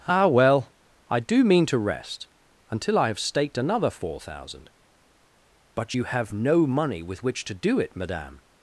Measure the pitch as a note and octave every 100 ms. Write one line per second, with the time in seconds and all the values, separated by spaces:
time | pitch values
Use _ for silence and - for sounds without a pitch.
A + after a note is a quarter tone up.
0 | - F3+ G3 B2 C3 C#3 - _ _ _
1 | _ B2 A#2 A#3+ A#3 F3+ D#3+ B2+ G#2 C#2
2 | - - - _ _ _ _ A#2 - G#3
3 | A#2+ G#2 - D3 D3 B2 C#3 A3+ C#3 -
4 | E2+ C#2+ - D2 C2+ C2 - _ _ _
5 | _ _ _ _ _ _ _ - A2+ B2
6 | A#2 B2 A2 G#2 B2 E3+ D3 C3 D#3 F2
7 | E2+ F#2+ B2+ B2 - G2 F#3+ B3 - -
8 | F2+ E2+ C2+ C2 _ _